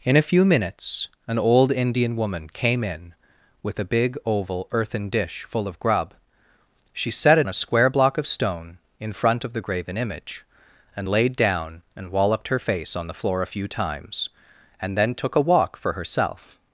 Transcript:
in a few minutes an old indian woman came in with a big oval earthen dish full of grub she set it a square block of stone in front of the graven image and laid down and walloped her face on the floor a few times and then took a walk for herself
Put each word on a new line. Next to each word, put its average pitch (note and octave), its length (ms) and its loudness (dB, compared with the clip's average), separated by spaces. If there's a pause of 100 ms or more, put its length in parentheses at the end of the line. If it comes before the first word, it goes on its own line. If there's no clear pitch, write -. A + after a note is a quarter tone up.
in B2+ 120 4
a D3+ 80 6
few F3+ 200 4
minutes C3+ 680 0 (180)
an A#2 100 -2
old B2 340 6
indian A#2+ 440 0
woman F#2+ 340 -4
came A#2+ 340 -2
in F2 300 -8 (480)
with - 180 -6
a G#2 60 -2
big A#2+ 400 0
oval F#2+ 460 -2
earthen G#2+ 380 -2
dish - 380 -4
full G#2+ 200 -4
of F2+ 120 -10
grub G2+ 360 0 (760)
she - 200 -4
set D3+ 260 6
it C#3+ 100 2
a F#2+ 60 -4
square A#2+ 360 2
block C3+ 280 2
of D3 100 -2
stone F2 520 -4 (200)
in G#2+ 140 -8
front A#2 320 0
of A#2 80 -8
the A#2 80 -4
graven F#2 360 -4
image G#2+ 460 -8 (540)
and G2 120 -4
laid A#2 280 2
down E2+ 480 0 (120)
and F#2 160 -10
walloped G2+ 360 2
her B2+ 120 -2
face F2 360 -2
on E2+ 100 -4
the E2 80 -10
floor F#2 300 -2
a F2 40 -4
few G2+ 200 -6
times - 640 -6 (500)
and G2 160 -4
then A2 160 2
took - 220 -4
a D3+ 60 6
walk D3 360 2
for - 160 -4
herself - 640 -4 (160)